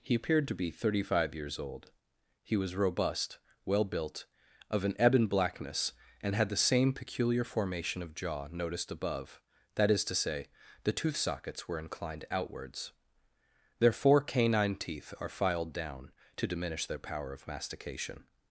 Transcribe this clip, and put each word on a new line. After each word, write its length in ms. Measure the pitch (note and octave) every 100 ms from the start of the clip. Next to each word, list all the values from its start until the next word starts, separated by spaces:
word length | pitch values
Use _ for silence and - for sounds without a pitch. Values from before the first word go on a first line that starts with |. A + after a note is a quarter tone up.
He 140 | -
appeared 320 | A#2 - D#3+ C#3+
to 80 |
be 160 | F#2+ F2
thirty 320 | - A2 G#2
five 320 | - F2+ D#2+
years 240 | D2+ D2 C#2+
old; 320 | C#2+ C2+ - _ _ _ _ _
he 160 | - G#2
was 180 | F#2
robust, 640 | F2+ G2 F2 F2 D#2 - - _ _
well 180 | - G2+
built, 420 | G2+ F2+ D#2 - - _ _ _ -
of 160 | G#2+
an 120 | G2 -
ebon 280 | A#2+ B2 G#2+
blackness, 680 | G2 F2+ - C#2 - - - - _
and 100 | G2+
had 160 | G2+ G#2
the 80 | G#2
same 340 | - B2+ C3
peculiar 520 | C3 - - A#2+ A#2+
formation 580 | A#2+ - F#2+ F2+ E2 F#2
of 140 | E2+
jaw 320 | D#2 F2+ D2 C#2+
noticed 380 | E2+ E2+ E2+ -
above; 500 | E2 F2+ C#2+ C2 - _ _ _
that 160 | - G#2
is 120 | G2+
to 100 | -
say, 320 | F#2 - D2 C#2+ _ - -
the 60 | -
tooth 240 | - -
sockets 520 | - - D2 - - -
were 100 | E2
inclined 480 | D#2+ - E2 D#2+ -
outwards. 600 | F#2 E2+ C2+ C2 - - _ _ _ _ _ _ _ _ _
Their 160 | A#2
four 280 | - C#3 C#3+
canine 540 | - C3 A#2 A2 G2+
teeth 380 | G2 - D2 - -
are 100 | E2+
filed 420 | - F#2+ F2 E2
down, 420 | D2+ D#2 C2+ C2+ _ - -
to 100 | -
diminish 400 | E2+ F2 D#2 -
their 100 | D2+
power 340 | - D#2 C2+
of 160 | C#2 -
mastication. 800 | D2 - - - C2+ - - - _ _